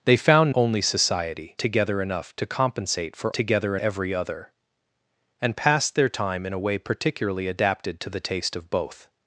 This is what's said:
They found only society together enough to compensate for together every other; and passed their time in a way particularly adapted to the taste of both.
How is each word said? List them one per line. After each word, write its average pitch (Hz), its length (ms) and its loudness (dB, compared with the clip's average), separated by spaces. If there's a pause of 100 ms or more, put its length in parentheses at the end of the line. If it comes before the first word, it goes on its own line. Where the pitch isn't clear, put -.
They 123 120 8
found 156 380 6
only 117 260 2
society 85 760 -2
together 104 480 0
enough 92 340 -6
to 110 100 -4
compensate 98 680 -2
for - 180 -4
together 104 480 0
every 95 360 -2
other; 87 380 -6 (880)
and 117 160 -2
passed 147 400 2
their 135 140 4
time 92 360 -4
in 95 80 -6
a 95 60 -4
way 101 180 0
particularly 98 720 -4
adapted 95 520 0
to - 100 -10
the 95 100 -6
taste - 360 -6
of 85 140 -10
both. - 380 -4 (200)